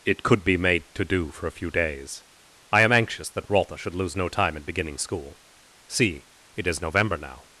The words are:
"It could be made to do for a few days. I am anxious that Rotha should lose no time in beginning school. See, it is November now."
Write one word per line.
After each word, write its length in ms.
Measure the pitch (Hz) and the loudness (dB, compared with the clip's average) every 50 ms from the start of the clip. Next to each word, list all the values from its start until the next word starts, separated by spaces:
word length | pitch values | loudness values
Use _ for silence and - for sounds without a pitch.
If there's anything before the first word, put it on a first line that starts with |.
| _ | _
"It 180 | 101 95 - - | 0 0 0 4
could 200 | - 123 107 85 | 4 4 4 4
be 140 | 98 92 | 2 2
made 360 | 85 90 90 90 82 - - - | 4 4 4 2 2 0 -6 -6
to 100 | - 98 | -6 -2
do 260 | 82 92 92 82 73 | 0 0 0 0 -4
for 160 | - - - | -8 -8 -8
a 40 | 82 | -8
few 200 | - - 92 85 | -8 -6 -8 -4
days. 520 | - 87 85 78 71 69 69 69 - - - _ - - - - - - - _ | -2 0 -2 -2 -4 -8 -12 -14 -14 -16 -16 _ -20 -20 -20 -20 -20 -20 -6 _
I 100 | - 107 | 4 6
am 100 | 110 110 | 6 6
anxious 380 | 120 117 113 - - - - - | 6 4 4 2 -4 -10 -10 -8
that 200 | - 98 - - | -8 -8 -4 2
Rotha 280 | 104 98 - - - | 2 2 2 2 -6
should 180 | 80 - 87 80 | -8 -8 -6 -4
lose 200 | 92 95 87 78 | -2 -4 -2 -2
no 140 | 95 90 85 | -2 -4 -2
time 280 | - 101 98 82 78 | 0 0 0 0 0
in 60 | 76 73 | -4 -10
beginning 340 | - 87 92 85 78 71 | -6 -4 -4 -4 -4 -6
school. 420 | - - - - 85 69 69 - - - - - _ _ - _ _ _ | -8 -6 -6 -6 -8 -8 -12 -18 -20 -20 -20 -20 _ _ -20 _ _ _
See, 400 | - - - 127 101 80 65 - - - _ _ - - | -8 0 2 2 2 0 -4 -14 -20 -20 _ _ -14 -10
it 120 | - 85 | -4 -2
is 140 | 87 82 78 | -2 -2 -2
November 360 | 85 80 80 98 107 107 92 | -4 0 2 2 2 2 -2
now." 280 | 73 73 67 65 71 - - _ _ | -6 -6 -14 -16 -18 -20 -20 _ _